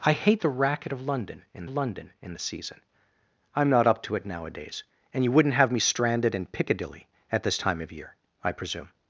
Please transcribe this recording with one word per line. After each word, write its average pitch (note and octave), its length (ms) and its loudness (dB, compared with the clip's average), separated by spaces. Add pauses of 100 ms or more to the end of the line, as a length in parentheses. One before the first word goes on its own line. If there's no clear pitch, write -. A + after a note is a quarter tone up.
I D#3 100 6
hate G#3 300 4
the D#3+ 80 2
racket C3+ 440 -2
of B2+ 80 -6
London C3 420 -4 (100)
in F2+ 160 -10
London A2 520 -4
in F#2 120 -10
the E2 60 -10
season - 400 -10 (760)
I'm C#3+ 160 4
not A#2+ 160 6
up A2 180 4
to G#2 120 -4
it F#2 100 -6
nowadays D#2+ 580 -10 (300)
and C3 100 0
you A#2+ 80 2
wouldn't D3 220 6
have C3 180 6
me A#2+ 80 0
stranded A#2 540 0
in F#2 120 -4
Piccadilly E2 640 -6 (240)
at A2 100 0
this G#2 140 0
time F2 240 -2
of D#2+ 120 -8
year, D2+ 240 -14 (280)
I - 80 0
presume? - 380 -8 (200)